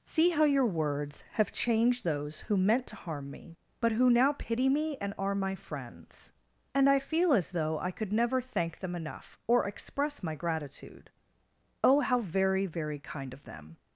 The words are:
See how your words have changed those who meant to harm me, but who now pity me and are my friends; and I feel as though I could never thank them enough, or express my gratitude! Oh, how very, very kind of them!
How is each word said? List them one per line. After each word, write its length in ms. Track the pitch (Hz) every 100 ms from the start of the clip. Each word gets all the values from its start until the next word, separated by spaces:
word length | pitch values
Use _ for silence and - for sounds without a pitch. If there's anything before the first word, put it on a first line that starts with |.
See 260 | - - 339
how 120 | 311
your 220 | 302 277
words 580 | 240 165 151 143 147 - -
have 180 | - 202
changed 520 | - - 220 240 240
those 380 | 175 147 147 160
who 160 | - 196
meant 300 | 190 247 247
to 80 |
harm 360 | 208 - 147 139
me, 260 | 135 156 165 _ _
but 140 | 226
who 160 | 220 254
now 240 | 240 269
pity 340 | 294 - 226 262
me 300 | 285 311 294
and 140 | 202 -
are 180 | 196
my 200 | 202 190
friends; 800 | 190 - 143 123 82 - - - _ _ _ _
and 160 | 277 269
I 100 | 277
feel 340 | - 320 349
as 180 | 233 -
though 280 | 180 156 160
I 120 | 180
could 200 | - 196
never 300 | 208 233 262
thank 380 | 247 196 170 -
them 160 | 180
enough, 420 | 175 156 - - - -
or 200 | 240 -
express 540 | - - - 294 -
my 140 | 165
gratitude! 760 | 156 170 160 147 - - - - _ _ _ _ _ _ _
Oh, 180 | 247 285
how 180 | 240 247
very, 460 | 196 185 190 190
very 340 | 190 170 151 147
kind 340 | - 151 135
of 100 | 131
them! 340 | 120 80 76 165 _